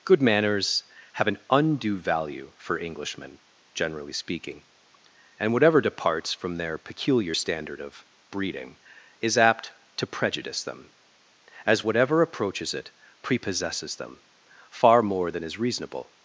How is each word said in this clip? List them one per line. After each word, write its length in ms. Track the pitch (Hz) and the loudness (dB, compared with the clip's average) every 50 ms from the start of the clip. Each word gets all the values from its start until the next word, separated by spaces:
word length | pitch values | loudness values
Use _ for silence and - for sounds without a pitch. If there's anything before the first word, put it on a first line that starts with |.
| _ | _
Good 180 | - 190 151 | 4 4 6
manners 640 | 135 117 107 104 104 104 104 101 95 - - - - _ - - - - - | 6 4 4 4 2 2 0 0 0 -2 -2 -4 -6 _ -20 -20 -20 -16 -4
have 140 | - - | -2 0
an 100 | 104 101 - - - | 0 0 -4 0 2
undue 460 | 127 139 156 156 151 127 110 107 101 | 4 4 4 2 0 0 -2 -4 -4
value 560 | 92 87 90 82 80 80 76 69 67 69 67 _ | -2 -2 0 0 0 -2 -4 -8 -12 -14 -16 _
for 220 | _ - - 85 78 | _ -6 -4 -4 -4
Englishmen, 600 | 87 82 80 76 71 67 - 71 69 67 69 - _ _ _ _ _ _ _ | -4 -8 -8 -8 -10 -10 -10 -12 -14 -16 -18 -20 _ _ _ _ _ _ _
generally 380 | - 87 80 80 76 71 71 71 | -4 -4 -4 -4 -8 -10 -8 -10
speaking; 520 | - - - 90 80 - - 69 71 _ _ _ _ _ _ _ _ _ _ _ _ _ _ _ | -10 -6 -6 -8 -6 -6 -12 -14 -16 _ _ _ _ _ _ _ _ _ _ _ _ _ _ _
and 160 | - 104 110 113 | -4 -2 0 4
whatever 260 | 123 143 165 160 143 | 6 6 6 6 6
departs 540 | 107 104 - - - 85 80 82 - - - | 4 2 -4 0 0 0 0 0 -4 -6 -8
from 220 | - - 90 87 | -6 -6 -6 -6
their 240 | 85 82 80 80 78 | -6 -6 -6 -8 -8
peculiar 560 | _ - 85 - - 143 135 120 101 82 | _ -16 -14 -4 0 2 2 2 2 0
standard 480 | 80 - - - 85 80 78 76 73 69 | -4 -4 -2 -4 -4 -4 -6 -10 -10 -12
of 240 | 71 71 - - - _ _ _ _ _ | -12 -14 -14 -20 -20 _ _ _ _ _
breeding 480 | - 98 98 92 71 69 64 65 62 _ _ - - - - - _ _ | -8 -6 -6 -4 -6 -8 -12 -14 -18 _ _ -20 -20 -20 -20 -20 _ _
is 160 | - 113 110 | -4 0 4
apt 360 | 120 113 113 117 - - - - _ _ _ _ | 6 6 6 4 2 -6 -18 -20 _ _ _ _
to 100 | - - | -8 -8
prejudice 560 | - - - 131 104 - 76 - 64 - - | -8 -4 -4 -2 -2 -2 -4 -10 -10 -10 -8
them, 300 | - - 64 64 - - _ _ _ _ _ _ _ _ _ _ _ - - - - | -10 -10 -12 -14 -18 -20 _ _ _ _ _ _ _ _ _ _ _ -20 -20 -6 0
as 180 | 110 110 107 | 0 0 2
whatever 400 | - 110 107 117 131 131 156 165 | 2 0 4 4 4 4 4 2
approaches 520 | 165 156 - - 113 95 - - 85 - - | 2 2 0 -4 -4 -4 -4 -6 -8 -6 -8
it 180 | 71 - - _ _ - - _ _ | -8 -10 -12 _ _ -20 -20 _ _
prepossesses 760 | - - 127 117 - 101 92 85 87 82 - - 80 73 - | -4 -2 -2 -2 -2 -4 -4 -4 -4 -4 -6 -8 -8 -10 -10
them, 280 | - 64 60 64 - _ _ _ _ _ _ - - - _ | -10 -12 -14 -14 -20 _ _ _ _ _ _ -20 -20 -20 _
far 320 | - - - 117 113 120 | -2 6 8 8 8 8
more 300 | 110 101 98 92 90 85 | 6 4 0 0 0 -2
than 120 | 80 87 82 | -2 -4 -6
is 140 | 80 82 | -6 -4
reasonable. 540 | 98 117 123 113 - 80 69 69 65 60 - _ _ | -2 -2 -2 -2 -4 -8 -10 -10 -12 -12 -12 _ _